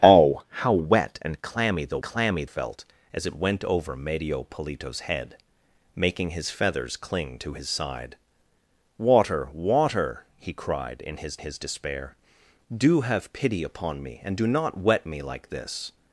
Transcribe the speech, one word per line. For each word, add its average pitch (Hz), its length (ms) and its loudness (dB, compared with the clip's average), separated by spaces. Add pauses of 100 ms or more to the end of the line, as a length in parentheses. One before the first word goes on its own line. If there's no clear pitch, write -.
Oh! 82 460 10
how - 240 0
wet 87 480 2
and 78 200 -6
clammy 101 440 -2
the 69 160 -4
clammy 104 440 -2
felt 65 400 -8 (280)
as 78 140 -6
it 78 100 -4
went 95 280 0
over 76 320 -2
Medio 73 480 -4
Pollito's 71 560 -10
head, 65 360 -6 (580)
making 90 360 0
his 82 200 -8
feathers 71 460 -4
cling 71 440 -6
to 76 140 -8
his 73 140 -10
side. 65 480 -8 (840)
'Water, 104 540 4
water!' 92 720 0 (140)
he - 140 -10
cried 67 500 -6
in 78 160 -10
his 76 220 -8
his 73 180 -10
despair, 69 580 -8 (600)
'do 143 260 4
have 117 320 -2
pity 110 300 -2
upon 73 400 -6
me 62 200 -12
and 98 140 -4
do 110 100 2
not 143 320 0
wet 104 280 2
me 76 160 -8
like 65 280 -10
this. - 420 -10 (200)